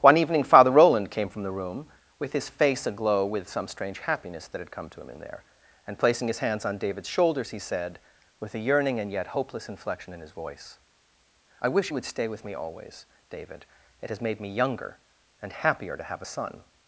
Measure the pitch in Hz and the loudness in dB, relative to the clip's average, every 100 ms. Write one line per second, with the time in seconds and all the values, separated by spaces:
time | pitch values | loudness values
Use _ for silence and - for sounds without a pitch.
0 | 160 156 160 160 131 143 131 139 170 117 | 10 8 6 2 8 10 10 10 8 8
1 | 98 - 101 107 98 95 92 104 151 - | 0 -4 -4 -4 -6 -4 -6 -6 -12 -20
2 | _ _ 135 143 - - 147 127 123 104 | _ _ -6 -4 -6 2 2 2 -4 -2
3 | 110 101 98 107 90 110 95 - 98 92 | 0 2 0 -2 -4 -8 -8 -8 -8 -6
4 | - 151 90 85 - 87 85 - 80 - | -6 -6 -6 -12 -10 -10 -10 -12 -12 -14
5 | 67 67 78 - _ _ _ _ - 101 | -16 -14 -14 -16 _ _ _ _ -14 0
6 | 120 117 120 110 123 107 107 101 104 95 | 0 2 -4 -2 -2 -2 -4 -4 -4 -6
7 | - - 170 143 113 104 - 92 87 - | -6 2 2 2 -6 -10 -6 -6 -6 -12
8 | _ _ _ _ 107 113 113 143 139 120 | _ _ _ _ -10 -6 0 0 0 -2
9 | 104 98 90 - 131 - - 98 - 90 | -4 -6 -4 -6 -6 -8 -10 -10 -8 -8
10 | - 87 78 - 80 71 - - _ _ | -10 -14 -14 -12 -12 -12 -18 -20 _ _
11 | _ _ _ _ _ _ 127 170 190 143 | _ _ _ _ _ _ 0 0 0 -6
12 | - - 113 107 104 76 80 82 - - | -6 -4 -4 -4 -8 -8 -8 -10 -16 -18
13 | - _ _ 85 80 78 - _ _ _ | -20 _ _ -14 -12 -16 -20 _ _ _
14 | - 104 113 101 101 101 131 117 - - | -10 -4 -4 -4 -6 0 0 0 -8 -14
15 | _ _ _ _ 101 - 156 - 90 71 | _ _ _ _ -14 0 0 0 -6 -10
16 | 82 87 92 - 113 - _ _ | -10 -10 -10 -8 -8 -10 _ _